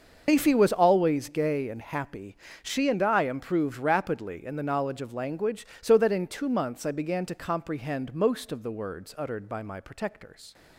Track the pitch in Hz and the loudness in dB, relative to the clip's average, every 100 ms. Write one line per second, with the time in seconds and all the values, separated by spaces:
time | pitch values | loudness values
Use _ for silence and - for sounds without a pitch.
0 | _ - - 302 311 254 202 - 175 190 | _ -6 2 4 4 6 6 8 6 8
1 | 165 147 135 160 151 143 127 113 - 147 | 4 2 -2 -2 0 0 -2 -8 -6 -6
2 | 139 110 101 - - - - - 277 202 | -6 -10 -14 -16 -20 -16 -6 0 0 2
3 | 202 214 139 135 - 175 147 123 143 170 | 2 2 2 -2 0 0 0 0 2 2
4 | 190 131 101 85 123 147 143 143 139 135 | 2 -6 -4 -8 -8 -6 -2 -2 -2 -6
5 | 127 120 131 160 214 214 - - - 220 | -8 -6 -6 -4 -4 -4 -14 -14 4 6
6 | 220 196 180 - 285 226 131 120 156 143 | 6 2 -2 -4 -2 0 0 -2 -4 -4
7 | 156 180 180 170 - 170 165 151 135 139 | -2 -2 -4 -8 -4 -4 -4 -8 -4 -6
8 | 131 143 220 247 - 131 117 110 101 82 | -6 2 2 2 -6 -8 -6 -6 -6 -8
9 | 95 - 139 107 104 110 107 95 - - | -12 -10 -8 -8 -8 -10 -8 -12 -14 -8
10 | 214 - - - - - - | -8 -8 -20 -20 -20 -20 -20